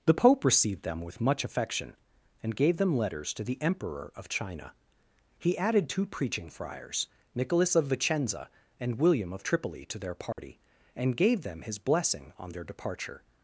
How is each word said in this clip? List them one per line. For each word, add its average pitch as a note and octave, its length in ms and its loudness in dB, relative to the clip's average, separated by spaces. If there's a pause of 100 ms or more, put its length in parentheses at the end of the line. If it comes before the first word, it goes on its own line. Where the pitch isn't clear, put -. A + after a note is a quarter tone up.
The D#3+ 60 8
Pope C4 320 8
received G#2 380 2
them E2 180 -4
with E2+ 180 -10
much C3 240 2
affection, - 500 -4 (480)
and A2 140 -4
gave D#3+ 220 4
them F#3 180 2
letters F2 380 -2
to A2 100 -6
the A#2+ 180 -4
Emperor G#2+ 540 -4
of - 140 -14
China; E2+ 420 -6 (680)
he F3+ 200 0
added G3 320 2
two G3 160 0
preaching G2+ 420 -4
friars, - 600 -8 (260)
Nicholas E3+ 420 2
of D#3 120 6
Vicenza C3 640 0 (300)
and A#2+ 200 -2
William B2 340 2
of F#2+ 80 -8
Tripoli, D#2+ 440 -2
to - 120 -12
their F#2 160 -6
party, - 460 -10 (380)
and B2+ 180 0
gave G3 280 2
them E2 180 -8
his G#2 180 -8
blessing B2+ 580 0
on F#2 120 -10
their E2+ 160 -8
departure. - 580 -8 (200)